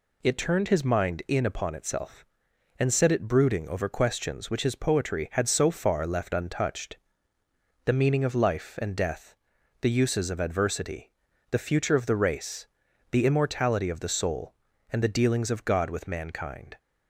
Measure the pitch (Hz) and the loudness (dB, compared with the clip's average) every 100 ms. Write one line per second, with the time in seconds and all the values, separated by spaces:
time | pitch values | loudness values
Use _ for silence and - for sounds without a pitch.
0 | _ _ 127 - - 180 196 185 131 113 | _ _ -2 0 0 0 2 2 4 2
1 | 95 85 - 135 117 - 90 76 - - | 2 -2 -2 0 0 -2 -6 -6 -6 -6
2 | - - _ _ _ _ _ _ 127 123 | -8 -16 _ _ _ _ _ _ 0 4
3 | 170 165 110 127 139 98 80 87 98 - | 4 2 2 4 4 2 -2 -4 -4 0
4 | 123 - - 67 - 110 135 - - 156 | 0 0 -8 -8 -6 -2 -2 -2 0 0
5 | - 82 76 - 120 - 151 170 104 80 | 0 -4 -2 -2 0 2 2 2 0 0
6 | 82 87 - 90 87 - 98 - - - | -2 -2 -2 -4 -4 -4 -4 -4 -14 -18
7 | _ _ _ _ _ _ _ _ - 127 | _ _ _ _ _ _ _ _ -2 2
8 | 135 139 135 123 110 80 - - 104 95 | 2 2 0 2 2 0 -8 -6 -6 -2
9 | 87 - - _ _ _ _ _ 123 120 | -2 -4 -14 _ _ _ _ _ 0 2
10 | 127 - 90 87 85 87 101 - 80 - | 2 0 -2 -2 -2 2 0 0 -8 -10
11 | - _ _ _ _ 120 - 151 - 143 | -14 _ _ _ _ -4 2 0 4 2
12 | 120 107 98 73 - - - _ _ _ | 2 2 2 0 -8 -12 -16 _ _ _
13 | _ 123 123 151 147 - 123 107 92 82 | _ 2 4 2 0 0 0 2 0 -4
14 | 85 - 90 69 - _ _ _ _ 117 | -4 -2 -2 -2 -8 _ _ _ _ 0
15 | 113 120 120 117 113 113 - 95 85 82 | 0 2 2 2 -2 -4 0 0 0 -4
16 | - 85 80 - 76 - - - _ _ | -6 -8 -8 -8 -10 -10 -16 -20 _ _